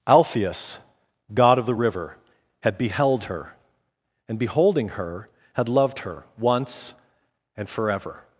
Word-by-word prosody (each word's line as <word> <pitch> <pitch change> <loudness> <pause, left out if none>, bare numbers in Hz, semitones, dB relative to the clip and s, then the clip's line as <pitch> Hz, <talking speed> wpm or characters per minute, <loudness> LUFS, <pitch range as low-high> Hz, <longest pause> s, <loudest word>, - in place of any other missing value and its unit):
Alpheus, - - +4 0.5
god 125 +2 +7
of 125 - -3
the 125 - 0
river, 115 -1 -2 0.5
had - - 0
beheld 130 -1 +1
her, - - -9 0.7
and, 110 - -6
beholding 140 - +2
her, 90 +2 -9 0.3
had 125 -2 -1
loved 135 +2 +2
her 85 - -11
once 125 +1 -1 0.6
and - - -8
forever. 105 -4 -4
120 Hz, 120 wpm, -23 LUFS, 105-130 Hz, 0.7 s, god